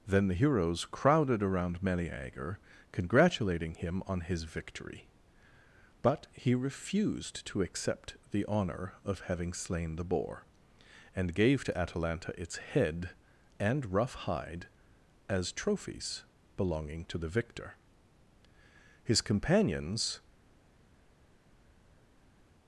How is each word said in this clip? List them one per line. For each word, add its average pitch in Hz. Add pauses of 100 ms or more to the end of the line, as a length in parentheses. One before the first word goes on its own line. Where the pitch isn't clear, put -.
Then 98
the 90
heroes 90
crowded 135
around 90
Meleager, 78 (320)
congratulating 92
him 92
on 92
his 82
victory; - (880)
but 131
he -
refused 131
to -
accept - (140)
the 104
honor 92
of 98
having 87
slain 82
the 85
boar, 85 (680)
and 90
gave 123
to -
Atalanta 82
its 87
head 87 (440)
and 107
rough 110
hide 82 (600)
as 92
trophies - (320)
belonging 80
to -
the 82
victor. - (1300)
His 113
companions 107 (2500)